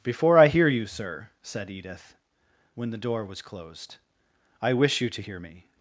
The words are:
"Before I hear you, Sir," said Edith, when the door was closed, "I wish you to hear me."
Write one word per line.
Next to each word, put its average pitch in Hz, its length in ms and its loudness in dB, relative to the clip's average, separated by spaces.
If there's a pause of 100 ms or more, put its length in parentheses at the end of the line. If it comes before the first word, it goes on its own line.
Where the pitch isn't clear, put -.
"Before 160 340 4
I 156 100 12
hear 165 200 4
you, 120 200 0
Sir," 92 420 -12 (140)
said 98 260 -10
Edith, 92 460 -14 (580)
when 117 160 -6
the 113 80 -8
door 113 280 -4
was 95 160 -14
closed, 85 560 -16 (640)
"I 123 120 0
wish 139 280 0
you 120 80 -2
to 107 120 -12
hear 98 200 -14
me." 87 280 -18 (140)